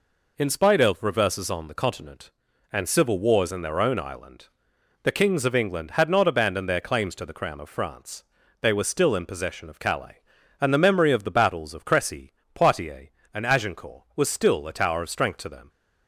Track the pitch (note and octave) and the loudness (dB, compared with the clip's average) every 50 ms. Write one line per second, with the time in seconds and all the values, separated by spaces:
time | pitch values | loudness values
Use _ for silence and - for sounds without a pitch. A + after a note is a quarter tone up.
0 | _ _ _ _ _ _ _ - C#3+ C#3+ - - G3 G3+ G#3 C#3+ B2+ G#2+ F#2 - | _ _ _ _ _ _ _ -4 -4 -4 0 2 4 4 6 6 6 4 4 2
1 | - G#2+ F2+ A2+ G#2 - - - F#2 - G2 E2 D#2+ D2+ D#2 - - B2 - - | -2 -2 2 2 2 2 0 -4 -6 -6 -6 -6 -6 -12 -8 -2 -2 -2 -2 -4
2 | D#2+ C#2+ C#2 _ - - _ _ _ _ _ _ _ _ - G#2 F2+ - - E3+ | -14 -18 -18 _ -20 -20 _ _ _ _ _ _ _ _ -4 -4 -2 0 2 2
3 | D#3+ A#2+ G#2 F2+ F#2+ A#2+ A2+ G2+ F2+ E2+ F#2+ F2+ E2 D#2 D#2 F2 G#2+ B2+ C3 F#2+ | 2 2 0 0 4 4 4 4 4 0 -4 -6 -6 -4 0 0 0 0 0 -2
4 | D2 C2+ C2 B1 B1+ C2 C2 - - _ _ _ _ _ _ _ _ _ _ _ | -4 -8 -12 -14 -16 -20 -20 -20 -20 _ _ _ _ _ _ _ _ _ _ _
5 | _ C3+ - - G3 G3+ F#3 D#3 A#2+ B2+ A#2 B2+ A2+ G2 F2 E2 D#2+ D#2+ - - | _ -4 0 2 2 2 2 0 0 0 0 0 0 0 -4 -6 -8 -4 0 0
6 | D#3+ D#3 F3+ G3 G3 F3 C3 B2 A2+ G2+ F#2 G2 F#2+ F#2 F2+ F2 - - C3 A#2 | 0 2 2 2 2 2 2 2 0 2 0 -2 -2 -2 -2 -2 -2 -2 -2 -2
7 | G#2 F2+ - - E2+ D#2+ D#2+ - G2 F2 D2+ C#2+ D2 - - - G#2 D#2+ C2 B1 | -2 -4 -6 -10 -14 -14 -10 -8 -8 -8 -8 -10 -14 -10 -6 -6 -6 -6 -6 -12
8 | _ - - - _ _ _ _ _ _ _ _ - A2+ G#2 G2+ G2 - - - | _ -16 -18 -18 _ _ _ _ _ _ _ _ 0 0 2 2 -2 -2 0 2
9 | F#3 D#3 A2 F2+ E2+ - F#2+ E2 F2+ F2 - - - D#2+ D2+ _ - G#2 E2 C#2 | 2 2 2 0 -2 -6 -6 -6 -6 -6 -6 -8 -16 -18 -16 _ -2 -2 -2 -2
10 | B1 - - _ _ _ _ _ _ _ _ _ C#3 C#3 C#3 C#3+ E3+ G3 G3 F3+ | -6 -14 -20 _ _ _ _ _ _ _ _ _ 0 2 4 4 4 4 4 4
11 | E3 D3+ C3 A2 G2+ G#2+ F2 A#2+ A2+ F#2+ E2+ E2 D#2 D#2 E2 D#2+ _ - E3 C#3+ | 4 4 2 0 -2 0 2 4 4 4 2 -2 -10 -12 -14 -16 _ 0 0 0
12 | - - F2+ C#2 C2+ _ _ _ _ _ _ - F3 D3+ - - F2 D2+ C#2 C2 | 0 -2 -10 -10 -16 _ _ _ _ _ _ 2 4 4 4 2 -6 -10 -10 -14
13 | C2+ _ _ _ _ _ - G#2+ A2 B2 C3+ C3 G#2 G2+ E2 - - C#2 A#1+ B1+ | -18 _ _ _ _ _ -10 -6 0 0 0 0 0 -4 -8 -10 -14 -18 -18 -20
14 | _ _ _ - C#3+ - - - - G3+ A2+ D#2 D2 D#2 - - G2 F2 E2 E2+ | _ _ _ -2 0 0 0 2 2 2 2 2 -4 -10 -2 0 0 0 0 -2
15 | E2+ - - - E3 F3+ - - - F2+ C#2+ B1+ B1+ C2 _ _ _ _ _ _ | -4 -6 -4 -2 -2 -2 -2 -8 -14 -16 -16 -16 -20 -20 _ _ _ _ _ _
16 | _ | _